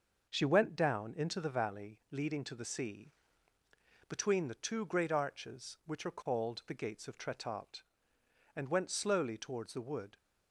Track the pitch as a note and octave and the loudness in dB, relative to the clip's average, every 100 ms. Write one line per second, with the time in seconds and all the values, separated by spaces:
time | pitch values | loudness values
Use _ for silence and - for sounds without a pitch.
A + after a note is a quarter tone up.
0 | _ _ _ - C#3+ F3+ A3 D#3+ D#3 A2 | _ _ _ 0 8 8 6 4 4 4
1 | A2 - D#3+ G3 D#3 B2+ A2 G2+ G#2 A2 | -2 -2 -2 -2 -2 2 0 -2 -10 -14
2 | _ C#3 D3 D3 - A#2+ A#2 - B2 G2+ | _ -4 -2 -2 -6 -8 -6 -4 -4 -6
3 | C3+ _ _ _ _ _ _ _ _ - | -16 _ _ _ _ _ _ _ _ -20
4 | _ D3+ G#3+ F#3+ D3 A2+ - A3+ F#3 F3 | _ -2 2 4 2 -4 -4 -2 0 2
5 | E3 D#3 C#3+ - C3+ C3 - - - D#3 | 4 4 2 -4 -12 -10 -12 -14 -8 -6
6 | F3 - - A#2 A2+ A#2 - C3+ A#2 G#2+ | -6 -6 0 2 0 -4 -10 -6 -4 -6
7 | - - - B2 B2+ G#2 G2 - _ _ | -12 -8 -6 -4 -4 -6 -8 -18 _ _
8 | _ _ _ _ _ - C3+ F3+ F#3+ - | _ _ _ _ _ -8 0 0 2 -2
9 | G3+ G3 C3 A2 - B2 A2 C3+ A#2 C#3+ | 2 4 2 -2 -4 -6 -4 -6 -4 -6
10 | G2+ - _ _ _ | -6 -14 _ _ _